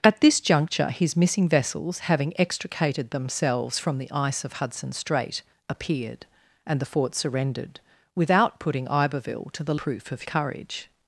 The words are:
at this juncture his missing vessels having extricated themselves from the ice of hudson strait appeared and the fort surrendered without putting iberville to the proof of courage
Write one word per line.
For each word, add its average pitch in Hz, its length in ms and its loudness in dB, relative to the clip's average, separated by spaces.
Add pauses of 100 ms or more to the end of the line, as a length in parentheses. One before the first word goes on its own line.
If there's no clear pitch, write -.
at 214 180 6
this 302 180 8
juncture 151 500 2
his 156 260 0
missing 175 320 4
vessels 156 520 0
having 151 360 0
extricated 156 720 -2
themselves 127 680 -2
from 143 200 -2
the 131 140 -8
ice 139 340 -2
of - 80 -10
hudson 131 400 -6
strait - 480 -2 (260)
appeared 123 580 -4 (400)
and 147 140 0
the 139 60 -2
fort 135 280 0
surrendered 131 680 -4 (340)
without 180 440 4
putting 135 280 -2
iberville 143 640 -2
to - 120 -8
the 147 120 0
proof 139 360 -4
of 127 120 -8
courage - 680 -4 (180)